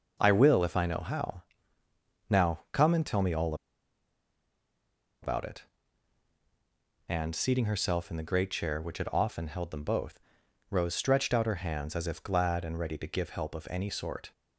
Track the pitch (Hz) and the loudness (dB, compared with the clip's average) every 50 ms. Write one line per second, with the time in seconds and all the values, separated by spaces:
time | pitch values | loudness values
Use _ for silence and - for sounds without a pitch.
0 | _ _ _ _ 127 104 101 101 127 151 135 95 87 85 - 92 87 87 82 82 | _ _ _ _ 4 6 8 8 8 8 8 6 4 2 2 0 2 2 0 -2
1 | 82 90 143 156 - - - 90 _ _ _ _ _ _ _ _ _ _ _ _ | -4 -4 -4 -4 -4 -6 -8 -12 _ _ _ _ _ _ _ _ _ _ _ _
2 | _ _ _ _ _ _ 107 95 90 85 85 - - _ - - 147 165 170 170 | _ _ _ _ _ _ 4 4 6 4 2 -4 -8 _ 2 4 4 4 4 2
3 | 151 - - 101 95 92 82 78 82 82 78 - _ _ _ _ _ _ _ _ | 0 0 0 0 2 2 2 0 0 0 -2 -4 _ _ _ _ _ _ _ _
4 | _ _ _ _ _ _ _ _ _ _ _ _ _ _ _ _ _ _ _ _ | _ _ _ _ _ _ _ _ _ _ _ _ _ _ _ _ _ _ _ _
5 | _ _ _ _ - 65 62 58 - - - - - _ _ _ _ _ _ _ | _ _ _ _ -6 -4 -4 -4 -4 -8 -12 -14 -20 _ _ _ _ _ _ _
6 | _ _ _ _ _ _ _ _ _ _ _ _ _ _ _ _ _ _ _ _ | _ _ _ _ _ _ _ _ _ _ _ _ _ _ _ _ _ _ _ _
7 | _ - 87 82 80 80 82 - - - 127 127 117 104 107 95 - - 87 87 | _ -4 -4 -2 -2 -2 -4 -4 -2 0 0 0 0 0 -2 -2 0 0 0 -2
8 | - - 85 80 80 - 90 92 95 92 - - - 80 76 78 80 85 80 - | -2 -4 -8 -8 -4 0 0 0 0 0 -4 -4 -4 -2 -2 -4 -4 -6 -6 -4
9 | 87 - - 85 104 110 - - 82 78 - 92 87 82 - 76 73 92 113 92 | -4 -2 0 0 0 0 -2 -6 -8 -6 -4 -6 -6 -4 -6 -6 -4 -2 -2 -2
10 | - - - _ _ _ _ _ _ _ _ _ _ _ 101 92 87 85 - - | -2 -6 -12 _ _ _ _ _ _ _ _ _ _ _ 0 0 0 0 -2 -4
11 | - - 135 139 - - - 117 117 113 101 80 87 85 78 73 71 73 - 87 | 2 2 2 2 2 0 0 0 2 0 -2 -2 -2 -4 -4 -4 -4 -4 -4 -4
12 | 85 87 78 - _ - 95 87 90 87 85 85 82 80 82 82 85 82 80 76 | -4 -4 -6 -6 _ 0 2 2 2 2 0 -2 -2 -4 -4 -4 -4 -4 -4 -6
13 | - 82 - 92 87 - - - 78 76 - 80 - - - 90 98 101 - - | -6 -6 -4 -4 -4 -4 -4 -6 -6 -4 -6 -10 -8 -6 -4 -4 -4 -4 -4 -6
14 | - 82 73 - - - _ _ _ _ _ | -6 -6 -6 -8 -12 -14 _ _ _ _ _